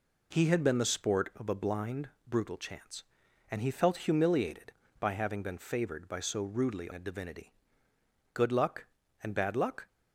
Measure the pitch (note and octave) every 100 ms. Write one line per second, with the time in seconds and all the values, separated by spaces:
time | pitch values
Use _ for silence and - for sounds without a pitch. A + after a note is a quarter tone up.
0 | _ _ _ E3 D#3+ F3 C#3 B2 A#2 -
1 | A2+ G2 G2 - G#2+ G2 G2+ G#2 G#2+ C3
2 | C#3 _ - A#2 G#2 F2+ - D#2+ - -
3 | _ _ _ _ _ A2 C3 - F3 F3+
4 | - D#3 E3 E3 F2 - - _ _ _
5 | G#2+ G2+ G#2+ G#2 F#2+ F2 - B2 A2+ D#2
6 | F2+ F#2 - A2 G2+ A2 C3 G2 F2 F2+
7 | F#2+ F#2 F2+ D#2 - _ _ _ _ _
8 | _ _ _ - A#2+ B2 D3 - - _
9 | _ _ A2 G2+ G2 A2+ G#3 - - _
10 | _